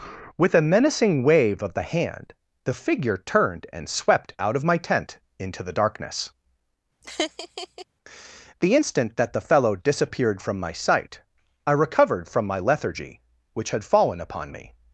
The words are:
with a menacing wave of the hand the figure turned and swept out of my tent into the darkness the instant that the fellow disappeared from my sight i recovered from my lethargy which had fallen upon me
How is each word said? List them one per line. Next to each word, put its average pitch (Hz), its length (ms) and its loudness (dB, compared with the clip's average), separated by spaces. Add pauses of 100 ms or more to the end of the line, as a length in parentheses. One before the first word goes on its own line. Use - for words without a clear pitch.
(340)
with 185 200 2
a 165 80 6
menacing 202 580 2
wave 123 400 4
of 98 140 -6
the 95 80 -2
hand - 500 -6 (300)
the 127 100 -2
figure 139 440 -2
turned 104 540 0
and 78 160 -10
swept - 520 0
out 104 160 0
of 135 80 0
my 170 160 2
tent 147 400 -4 (180)
into 95 240 -8
the 90 100 -8
darkness - 600 -2 (2250)
the 190 160 4
instant 156 420 0
that 117 180 0
the 113 140 -4
fellow 123 280 4
disappeared 123 680 0
from 101 180 -4
my 85 140 -8
sight - 480 -2 (460)
i 147 60 2
recovered 147 540 2
from 110 200 -2
my 98 100 -2
lethargy 87 640 -4 (320)
which 110 160 -6
had 110 160 -4
fallen 151 340 2
upon 76 320 -10
me - 220 -18 (200)